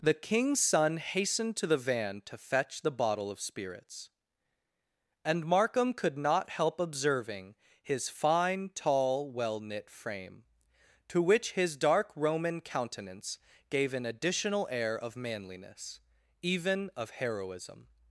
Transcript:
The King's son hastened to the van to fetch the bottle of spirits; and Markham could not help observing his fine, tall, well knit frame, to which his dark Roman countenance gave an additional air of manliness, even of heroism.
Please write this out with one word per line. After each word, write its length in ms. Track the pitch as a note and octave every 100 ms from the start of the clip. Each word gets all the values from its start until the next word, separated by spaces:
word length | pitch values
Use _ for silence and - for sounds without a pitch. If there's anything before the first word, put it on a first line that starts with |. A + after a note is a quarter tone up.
The 120 | D3+
King's 440 | D#3 - A3 C4+ C#4+
son 380 | - E3 D#3 D#3+
hastened 580 | - F#3 G3 - A3+ G#3+
to 100 | F3
the 100 | D3+
van 440 | B2 A#2+ G#2 G2+
to 140 | -
fetch 460 | A#2+ - C3+ C3+ -
the 80 | D#3
bottle 400 | B2+ A#2 G#2 G2+
of 100 | G2
spirits; 680 | - - F#2+ F#2 _ - - _ _ _ _ _ _ _ _ _ _ _
and 220 | D#3 E3
Markham 480 | D#3+ F3+ A3+ B3+ B3
could 240 | B3 F3 C#3
not 320 | D3 E3+ -
help 300 | - D#3+ -
observing 760 | F3 C#3 C#3+ C3 A2 G2+ F#2+ G#2+ _ _
his 260 | - C3 -
fine, 600 | - D3+ E3 F3+ F#3+ F#3+
tall, 600 | - D#3 C3+ C3 C3+ C#3+
well 300 | B2 A#2 A2
knit 320 | G#2+ G#2 -
frame, 540 | - A#2 G2+ F#2 G2 _ _ _ _ _ _ -
to 120 | F3
which 300 | E3+ A3+ -
his 260 | - F3+ C#3+
dark 340 | D3+ F3+ G#3
Roman 460 | D3+ D3+ D#3+ E3+ E3+
countenance 760 | - C#3+ A#2 - G2 F#2+ - - _ - _
gave 240 | C#3 C#3
an 140 | C3 A#2
additional 600 | A2+ E3 F#3 G#3 G3+ F#3+
air 260 | B2 A2+ A2
of 180 | A#2+
manliness, 840 | A#2 A#2+ G#2+ F#2+ F#2 G2 G#2 - - _ _ _ _
even 480 | F3 F#3 F3 F#3+ G3
of 160 | - A2+
heroism. 800 | - B2 G#2+ F#2+ F2+ - - A#2+ _ _